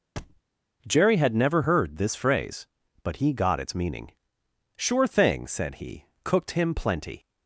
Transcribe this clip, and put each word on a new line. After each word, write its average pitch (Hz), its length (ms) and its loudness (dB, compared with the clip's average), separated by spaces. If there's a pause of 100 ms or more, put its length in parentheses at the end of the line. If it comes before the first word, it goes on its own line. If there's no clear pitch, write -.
(880)
Jerry 185 300 4
had 139 180 2
never 143 280 2
heard 127 360 0
this 98 180 -2
phrase, 113 520 -2 (360)
but 87 140 -4
he 143 160 0
got 92 260 0
its 67 160 -10
meaning. 78 360 -4 (680)
"Sure 254 300 0
thing!" 87 400 2
said 76 280 -6
he. - 300 -14 (180)
"Cooked - 280 -2
him 170 220 0
plenty!" - 540 -4 (200)